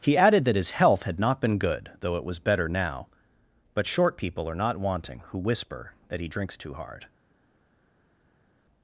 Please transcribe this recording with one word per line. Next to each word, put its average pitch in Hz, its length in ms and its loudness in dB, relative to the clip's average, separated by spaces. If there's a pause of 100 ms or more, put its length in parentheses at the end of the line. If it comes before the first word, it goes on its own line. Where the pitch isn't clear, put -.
He 147 160 4
added 190 280 6
that 120 100 4
his 95 160 2
health 135 320 4
had 90 160 -4
not 120 200 0
been 107 200 2
good, 85 400 -2
though 90 180 -2
it 69 80 -6
was 87 140 -6
better 90 280 2
now; 80 400 -2 (680)
but 104 100 0
short - 320 0
people 85 320 -4
are 82 60 -6
not 104 220 -2
wanting 90 480 -4
who - 120 -10
whisper 92 560 -4 (140)
that 87 120 -6
he 85 80 -6
drinks 95 300 -6
too 76 160 -12
hard. - 320 -12 (1800)